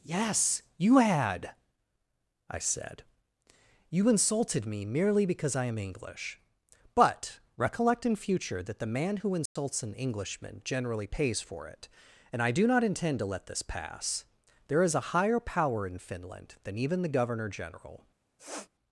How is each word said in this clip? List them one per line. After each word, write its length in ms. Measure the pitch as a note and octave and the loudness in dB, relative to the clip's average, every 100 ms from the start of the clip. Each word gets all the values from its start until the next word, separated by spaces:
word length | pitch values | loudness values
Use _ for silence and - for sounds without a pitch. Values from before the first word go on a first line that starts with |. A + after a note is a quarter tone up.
"Yes, 600 | - F3 A3+ - - - _ - | -4 -2 0 2 2 0 _ 0
you 180 | G3 C4 | 6 8
had!" 560 | A3 D#3 A2+ F2 - - _ _ _ _ _ _ _ _ _ | 8 4 2 -2 -8 -16 _ _ _ _ _ _ _ _ _
I 80 | - | -4
said. 460 | - - - - - _ _ _ _ _ _ _ _ | -2 -4 -6 -14 -20 _ _ _ _ _ _ _ _
"You 180 | E3 G#3 | 2 6
insulted 560 | G#3 - G#3+ A#3 C#3+ | 6 4 2 0 -2
me 180 | A2 G#2 | -2 -6
merely 440 | G2+ C3 G3+ G#3 G3 | -2 0 2 4 2
because 280 | - D3+ | 0 0
I 100 | C3 | 0
am 120 | B2 A2 | -2 -4
English. 640 | G2 F#2 F2 - - - _ _ _ - - | -6 -8 -14 -10 -12 -12 _ _ _ -20 -4
But 440 | - F3 - - - _ | 4 4 4 -12 -14 _
recollect 480 | - A#2+ - A#3 A#3 A#3+ | -2 -2 2 2 2 0
in 80 | |
future 480 | G#3+ - F3+ - F#2 | -2 0 0 0 -4
that 160 | F#2+ G#2 | -4 -6
the 140 | A2+ | -2
man 240 | A#2+ F3 G#3 | -2 -2 -2
who 200 | G3+ F3+ | 0 -2
insults 480 | D3 - C#3+ - | -2 -4 -4 -4
an 100 | A2 | -6
Englishman 680 | A2 C3 G#2+ F#2 - G2 G2 | -4 -4 -2 -6 -8 -12 -12
generally 420 | - C3 B2 A2 G2+ | -6 -4 -2 -4 -4
pays 360 | - C#3 G#2 | 0 0 0
for 260 | - F2 D#2 | -6 -12 -12
it, 220 | - - - - - _ | -16 -20 -20 -20 -20 _
and 100 | A#2 | -2
I 100 | A#2+ | 0
do 140 | B2 A3+ | 4 4
not 160 | B3 | 4
intend 380 | A3+ D#3+ E3 B2+ | 2 0 -2 -2
to 60 | G2+ | -2
let 220 | F#2 - | -4 -6
this 140 | - | -10
pass. 600 | - - D#2+ - - - - _ _ _ _ | -6 -8 -8 -8 -6 -6 -8 _ _ _ _
There 140 | D3 | 2
is 140 | F3+ D3 | 4 2
a 160 | - | 0
higher 300 | F3 G3+ A#3 | 0 2 0
power 440 | - F3+ D3+ A2 F#2+ | 0 0 2 0 -4
in 120 | F2+ | -6
Finland 580 | - F2+ F#2 G2 F#2 - | -10 -10 -10 -14 -16 -14
than 140 | G#2 G2+ | -8 -4
even 240 | C3+ F3+ | -2 0
the 160 | F3 C3+ | 0 0
Governor 320 | A#2+ A2+ A2 | 0 -2 -4
General." 560 | G2 E2+ F#2 - - _ _ _ _ - - G#3 _ _ | -6 -10 -12 -16 -18 _ _ _ _ -14 -12 -14 _ _